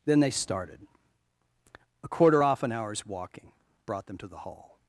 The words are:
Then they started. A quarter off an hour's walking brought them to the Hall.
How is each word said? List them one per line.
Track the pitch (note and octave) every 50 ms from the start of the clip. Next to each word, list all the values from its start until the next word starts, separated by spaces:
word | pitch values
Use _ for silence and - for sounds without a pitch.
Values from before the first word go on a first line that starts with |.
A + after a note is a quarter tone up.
| _
Then | D3 D3+ D3
they | D3 C3+
started. | B2 - - - - F#2+ F2+ D#2+ C#2 - - _ _ _ _ _ _ _ _ _ _ _ _ _ _ _ _ _ - - _ _ _ _ -
A |
quarter | - - - E3+ E3 D#3 D3
off | C#3+ C#3 C3+ -
an | - B2
hour's | A2+ A#2 A2 G#2 G#2+ - -
walking | G#2+ G2 F#2 F2+ - - - - B2+ _ _ _ _ _ _ _
brought | - G#2 G2 -
them | - G2 F2+
to | - F#2+
the | F2 D#2+
Hall. | - F#2 D#2+ E2+ - - - _ _